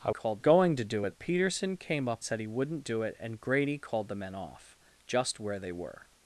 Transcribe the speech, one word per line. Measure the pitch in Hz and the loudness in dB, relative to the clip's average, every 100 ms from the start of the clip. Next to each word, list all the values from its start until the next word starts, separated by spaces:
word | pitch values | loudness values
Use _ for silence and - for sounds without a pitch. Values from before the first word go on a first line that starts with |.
I | - | -2
called | 110 113 104 | 0 -2 2
going | 147 175 180 139 | 8 8 8 4
to | |
do | 107 110 | 0 0
it, | 101 - | -2 -4
Peterson | - 180 185 - 196 185 | -2 2 2 0 -4 -6
came | - 151 123 | -2 -2 0
up | 113 | -2
said | - 110 | -4 -4
he | 107 | -2
wouldn't | 113 139 160 | -2 -2 -2
do | 127 113 | -2 -2
it, | 110 - | -2 -4
and | 113 110 | -10 -6
Grady | - 135 143 147 | 0 2 2 -2
called | - 110 104 | -2 -2 -2
the | |
men | 101 95 | -8 -6
off, | 95 82 - - - - _ - | -8 -8 -10 -20 -20 -20 _ 0
just | 123 127 - | 0 0 -4
where | 104 101 | -4 -4
they | 95 | -4
were. | 87 85 - - _ | -6 -8 -10 -20 _